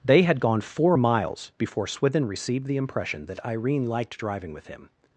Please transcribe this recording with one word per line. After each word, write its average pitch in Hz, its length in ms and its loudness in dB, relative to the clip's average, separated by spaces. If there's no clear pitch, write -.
They 147 200 8
had 165 160 2
gone 113 220 2
four 165 360 2
miles 117 640 2
before 107 280 -2
Swithin 139 400 0
received 123 400 -4
the 139 120 -2
impression 92 480 -4
that 92 180 -10
Irene 120 440 -2
liked 117 300 -4
driving 98 380 -6
with 71 140 -16
him. 69 220 -18